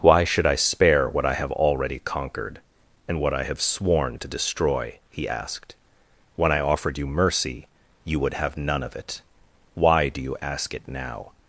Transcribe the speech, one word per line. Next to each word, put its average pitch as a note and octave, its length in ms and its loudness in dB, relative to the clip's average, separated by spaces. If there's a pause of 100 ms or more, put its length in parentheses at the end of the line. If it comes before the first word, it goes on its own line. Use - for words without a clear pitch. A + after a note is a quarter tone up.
"Why E2 220 8
should E2 240 0
I C#2+ 80 4
spare D2 520 4
what C#2 200 -2
I C2 80 0
have C#2 160 -6
already C2+ 480 0
conquered, - 600 -8 (480)
and E2+ 140 -2
what C#2+ 140 2
I C2+ 80 -2
have C#2 180 -6
sworn D2+ 580 2
to - 80 -8
destroy?" C#2 680 -2 (160)
he - 180 -6
asked. - 460 -8 (640)
"When D#2+ 160 2
I D2 80 2
offered D2 380 0
you C#2+ 80 -4
mercy C#2+ 640 0 (380)
you D#2 120 -2
would C#2 160 0
have D2 220 -4
none C#2+ 260 -2
of B1 140 -10
it. - 240 -10 (540)
Why D#2+ 340 6
do C2+ 140 -6
you C2 200 -6
ask C#2+ 320 -6
it - 140 -10
now?" - 440 -10 (160)